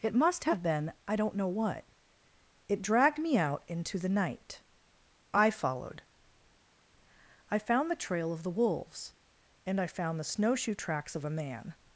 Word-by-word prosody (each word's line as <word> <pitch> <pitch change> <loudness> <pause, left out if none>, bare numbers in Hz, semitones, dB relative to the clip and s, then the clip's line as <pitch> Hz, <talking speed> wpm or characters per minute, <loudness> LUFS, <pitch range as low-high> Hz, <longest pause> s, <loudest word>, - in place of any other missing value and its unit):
It 220 0 -1
must 335 +6 +4
have 220 - +2
been 160 -1 0
I 210 - +1
don't 215 -1 0
know 200 -1 0
what. 215 +4 -2 0.8
It 205 -1 0
dragged 255 +10 +5
me 310 -5 +3
out 145 -6 0
into 170 +3 -4
the 185 +1 -2
night. 195 0 -2 0.7
I 210 +2 +7
followed. 130 -12 -4 1.5
I 210 - +3
found 240 +9 +2
the - - +2
trail 170 - -2
of 165 0 -7
the 185 - -3
wolves, 230 +5 -1 0.5
and 190 +1 0
I 180 - 0
found 165 -1 -4
the 155 - -5
snowshoe 220 - +1
tracks 155 -6 -4
of 155 -2 -6
a 150 - -3
man. 155 0 -7
195 Hz, 165 wpm, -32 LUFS, 165-220 Hz, 1.5 s, I